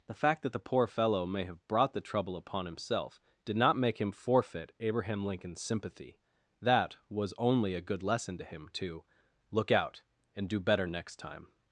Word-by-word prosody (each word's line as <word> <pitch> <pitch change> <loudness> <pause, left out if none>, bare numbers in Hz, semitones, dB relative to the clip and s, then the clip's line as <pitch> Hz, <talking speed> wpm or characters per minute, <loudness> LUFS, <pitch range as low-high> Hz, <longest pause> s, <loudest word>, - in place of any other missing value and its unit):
The - - -8
fact 155 +1 +3
that 135 - -1
the - - -4
poor 130 -2 +3
fellow 110 -6 +2
may 95 0 -2
have 90 -2 -14
brought - - +4
the - - -3
trouble 95 -3 -3
upon 95 +3 -5
himself 85 -2 -4 0.3
did 105 - -3
not 120 +3 +7
make 120 -3 +1
him 100 -2 0
forfeit 110 -7 +1
Abraham 110 -2 -1
Lincoln's 90 -4 -6
sympathy. 110 -3 -6 0.4
That - - +4
was 105 -3 -3
only 120 -5 +3
a 90 - -4
good 95 +1 -4
lesson 105 -3 -1
to - - -10
him 80 -2 -14
to 85 -4 -6 0.5
"Look - - +1
out - - +3 0.3
and 100 -1 -4
do 105 +1 -1
better 95 -1 +3
next 85 0 -7
time!" - - -12
100 Hz, 190 wpm, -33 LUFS, 90-115 Hz, 0.5 s, not